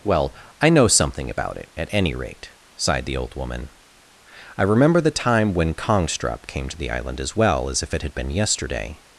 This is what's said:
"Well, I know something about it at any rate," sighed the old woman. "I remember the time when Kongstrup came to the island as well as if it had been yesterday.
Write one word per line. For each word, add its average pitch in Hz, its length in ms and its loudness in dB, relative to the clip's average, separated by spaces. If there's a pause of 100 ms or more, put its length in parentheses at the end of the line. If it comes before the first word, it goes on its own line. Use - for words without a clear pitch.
"Well, 76 300 2 (260)
I 151 100 4
know 151 180 8
something 69 420 0
about 57 300 -8
it 50 180 -16
at 82 160 -6
any 92 220 2
rate," - 380 -10 (240)
sighed 65 300 -2
the 65 120 -4
old 62 180 -6
woman. 62 340 -8 (840)
"I 98 60 -2
remember 135 400 6
the 151 100 2
time 110 420 2
when 80 200 2
Kongstrup 80 760 -2
came 67 220 -6
to 82 80 -12
the 69 120 -6
island 64 300 -6
as 67 160 -6
well 76 340 2
as 65 120 -4
if 82 120 -6
it 82 80 -4
had 76 120 -6
been 64 160 -6
yesterday. 69 720 -4 (160)